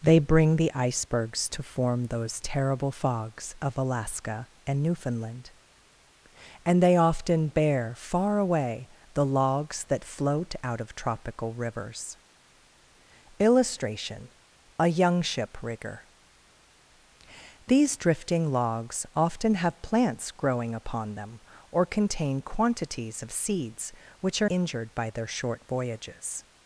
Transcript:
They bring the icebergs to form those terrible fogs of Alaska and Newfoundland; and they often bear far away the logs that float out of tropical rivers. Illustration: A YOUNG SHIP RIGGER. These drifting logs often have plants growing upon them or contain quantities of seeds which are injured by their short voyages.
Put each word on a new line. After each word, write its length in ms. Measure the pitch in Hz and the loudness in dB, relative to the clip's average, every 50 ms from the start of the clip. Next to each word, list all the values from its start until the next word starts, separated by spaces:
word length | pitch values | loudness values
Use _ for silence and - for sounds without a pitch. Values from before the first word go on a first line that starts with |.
| - | 8
They 140 | 156 160 | 8 8
bring 380 | 165 147 - 156 160 160 156 160 | 8 8 6 6 6 6 6 4
the 160 | 156 165 156 - | 4 2 0 0
icebergs 720 | 139 127 123 123 - - _ - 120 113 113 - - - - | 0 -2 0 0 -2 -4 _ -2 -2 -2 -2 -4 -4 -4 -4
to 120 | - - | -6 -8
form 440 | 139 - - - 127 123 123 123 123 | -10 -6 -2 0 0 0 0 0 -2
those 360 | 113 123 117 117 113 - - | -2 -4 -4 -4 -6 -6 -8
terrible 500 | - - - 143 135 135 135 127 143 139 | -8 -4 -2 0 2 0 0 0 -2 -4
fogs 600 | - - - 135 120 113 110 110 - - - - - - | -2 0 0 0 0 0 -4 -8 -10 -12 -14 -14 -10 -4
of 160 | - 139 120 | -4 -4 -2
Alaska 680 | 135 131 131 127 117 - - - - - - 107 110 120 - _ - _ | -2 -2 0 -2 -2 -4 -6 -8 -6 -6 -6 -8 -8 -10 -12 _ -10 _
and 160 | - 143 139 | -2 -2 0
Newfoundland; 720 | 143 165 175 - - 131 120 113 113 110 117 123 123 - - - _ _ _ _ _ _ _ _ _ _ _ _ _ - _ - - - - - - | 0 0 0 -2 -4 -4 -4 -4 -6 -8 -10 -14 -16 -18 -20 -20 _ _ _ _ _ _ _ _ _ _ _ _ _ -20 _ -20 -20 -20 -20 -4 0
and 160 | 175 175 180 | 4 4 6
they 160 | 180 180 180 | 6 6 6
often 520 | 175 165 165 165 - - - 170 160 156 147 | 6 6 4 2 0 0 0 2 2 2 0
bear 440 | - 156 151 151 143 131 117 113 117 | 2 2 2 4 2 2 0 -4 -8
far 440 | - - - - 175 190 208 208 208 | -10 -8 -4 -2 0 0 2 0 0
away 500 | 202 180 175 156 135 120 113 117 127 - - - - - - | 2 2 2 0 0 -2 -4 -8 -10 -16 -20 -20 -20 -6 -2
the 120 | 147 143 | 0 0
logs 580 | 135 135 135 135 135 135 139 151 156 - - - - | 2 2 2 2 2 2 0 -2 -6 -8 -10 -2 -2
that 140 | 139 - - | -2 -2 -2
float 520 | - - - 143 139 143 151 180 - - - - | -10 -6 -2 0 0 0 0 -2 -6 -8 -8 -6
out 180 | 123 117 113 | -6 -4 -6
of 140 | 117 - - | -6 -10 -10
tropical 580 | - - 131 113 - - 120 - - 117 113 113 | -6 -4 -4 -4 -4 -8 -12 -8 -6 -8 -8 -6
rivers. 640 | 120 120 117 113 117 101 117 113 - - - - - _ _ _ _ _ _ _ _ _ _ _ _ _ _ _ - _ - - - - - - | -6 -6 -6 -6 -8 -10 -10 -10 -12 -12 -12 -14 -18 _ _ _ _ _ _ _ _ _ _ _ _ _ _ _ -20 _ -20 -20 -20 -20 -20 -2
Illustration: 920 | - 202 220 247 254 247 - - - - 107 107 - - - 110 - 110 - _ _ _ _ _ _ _ - _ - | 2 4 6 6 6 4 2 -2 -6 -6 -6 -6 -8 -10 -10 -12 -12 -16 -20 _ _ _ _ _ _ _ -12 _ 2
A 80 | 160 | 2
YOUNG 340 | 175 165 175 180 175 175 175 | 2 4 4 4 4 4 2
SHIP 380 | 160 - - - 107 - - - | 0 -2 -2 -4 -4 -6 -8 -10
RIGGER. 460 | - 117 113 - - 104 - - - - _ _ _ _ _ _ _ _ _ _ _ _ _ _ _ _ _ _ _ _ _ _ - - - - - - - - - | -8 -8 -8 -8 -10 -12 -12 -14 -18 -20 _ _ _ _ _ _ _ _ _ _ _ _ _ _ _ _ _ _ _ _ _ _ -20 -20 -20 -20 -20 -20 -20 -20 2
These 280 | - 247 277 294 269 - | 4 6 6 6 4 2
drifting 560 | - - 175 156 - - - 175 170 165 151 | 2 2 2 2 2 0 0 0 2 2 2
logs 540 | 131 123 120 117 113 113 117 117 - - - - - | 2 2 2 2 0 -4 -6 -6 -8 -8 -8 -4 0
often 380 | 156 160 170 - - - 220 220 | 0 0 0 0 0 2 2 2
have 300 | 180 170 170 - - - | 4 2 0 -2 -2 -6
plants 480 | - - 233 247 185 117 - - - | 0 2 2 2 2 0 -4 -10 -14
growing 420 | - - - 139 127 120 117 117 113 | -8 -2 0 0 0 0 -2 -4 -6
upon 400 | 113 - - - 113 110 107 104 | -6 -6 -6 -6 -4 -6 -6 -8
them 280 | 107 104 107 117 110 - - - - - - | -10 -12 -12 -16 -18 -20 -20 -20 -20 -20 -2
or 160 | - 170 180 | 0 0 2
contain 560 | - - 214 208 202 - - 160 139 135 139 | 2 2 0 0 0 0 -2 -2 -2 -2 -2
quantities 800 | - - - - 220 240 233 - 165 - - - 117 110 110 - | -4 -4 -2 0 2 0 0 -2 -4 -6 -6 -8 -8 -8 -8 -10
of 100 | - 120 | -12 -8
seeds 640 | - - - - 202 180 135 110 110 - - - - - - - - - | -6 -6 -2 -2 -2 -2 -2 -4 -8 -10 -12 -12 -12 -18 -20 -20 -14 -4
which 220 | - 190 - - | -4 -4 0 0
are 80 | 214 208 | 0 2
injured 440 | 180 180 175 160 - 117 113 107 - | 2 0 0 0 -2 -6 -8 -6 -6
by 160 | - 117 110 | -6 -6 -4
their 180 | - 117 113 - | -4 -6 -8 -6
short 360 | - - - 120 113 - - | -6 -4 -4 -4 -4 -4 -6
voyages. 800 | - 131 127 127 123 113 110 - - - - - - - - - _ _ _ _ | -6 -4 -4 -2 -4 -6 -8 -12 -16 -16 -12 -10 -10 -10 -10 -12 _ _ _ _